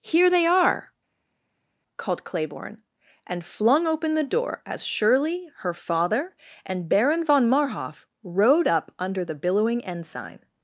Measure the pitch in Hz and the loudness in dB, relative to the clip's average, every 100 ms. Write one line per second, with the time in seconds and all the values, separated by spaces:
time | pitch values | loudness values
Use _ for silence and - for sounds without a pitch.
0 | - 330 359 359 339 370 269 - - _ | 0 2 4 4 2 2 2 0 -8 _
1 | _ _ _ _ _ _ _ _ _ - | _ _ _ _ _ _ _ _ _ -10
2 | - 175 - 165 156 151 - - _ _ | -6 -6 -4 -4 -4 -6 -12 -14 _ _
3 | _ _ - 175 165 - 226 294 339 320 | _ _ -8 -8 -8 0 2 4 2 -2
4 | 311 311 285 165 - - - - - - | 0 -2 0 0 -2 -6 -8 -8 -8 -2
5 | 214 254 311 359 349 - 180 170 - 165 | 2 2 0 -4 -8 -6 -6 -6 -2 0
6 | 175 220 359 _ - - - 185 165 202 | 2 0 -4 _ -20 -20 -6 -6 0 2
7 | 254 330 320 285 233 269 277 180 139 - | 2 0 2 2 4 2 0 -4 -8 -10
8 | _ _ 175 175 220 320 294 165 - - | _ _ -4 2 4 4 4 0 -2 -8
9 | 185 190 170 151 180 196 220 240 - 175 | -4 -4 -4 -4 0 0 0 -2 -6 -8
10 | 160 123 92 - _ _ | -8 -10 -12 -16 _ _